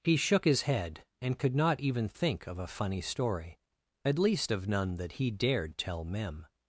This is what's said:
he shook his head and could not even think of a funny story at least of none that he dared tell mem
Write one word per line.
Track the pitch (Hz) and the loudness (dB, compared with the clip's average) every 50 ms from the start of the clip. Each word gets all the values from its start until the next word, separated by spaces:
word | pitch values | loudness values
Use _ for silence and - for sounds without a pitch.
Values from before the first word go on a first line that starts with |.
| _ | _
he | 165 165 | 4 2
shook | 143 - - 202 185 - | 2 4 4 2 4 6
his | 160 139 - - | 4 2 4 2
head | - 135 110 87 82 80 - - _ _ _ | 0 0 0 -2 -4 -8 -12 -18 _ _ _
and | 123 127 127 | -4 -4 -2
could | - - 135 127 | 2 0 2 2
not | 139 156 165 151 - | 4 2 2 2 2
even | 143 139 123 120 113 | 0 0 0 0 -2
think | 104 - - 175 165 104 - - | -2 -2 0 0 0 0 -2 -6
of | - 90 | -8 -6
a | 87 90 | -6 -6
funny | 85 - - 110 95 95 92 | -8 -4 -2 -2 0 0 -2
story | 82 - - - 131 117 98 82 85 85 - _ _ _ _ _ _ _ _ _ _ | -4 -4 -2 -2 0 0 0 -2 -6 -10 -14 _ _ _ _ _ _ _ _ _ _
at | 139 143 | 0 2
least | 160 190 214 214 151 - - | 4 4 2 2 0 0 0
of | 113 95 92 | -2 0 0
none | 101 104 98 95 92 90 | 0 0 2 2 0 -2
that | 85 87 85 - | -4 -6 -8 -4
he | - 131 123 | -2 -2 -2
dared | 107 98 - 127 135 110 82 82 78 | 0 0 0 2 2 0 -2 -4 -6
tell | - - 95 87 82 80 | -8 -6 -4 -4 -4 -4
mem | 85 92 107 110 90 78 78 78 - _ _ _ | -4 -4 -4 -4 -6 -8 -10 -14 -18 _ _ _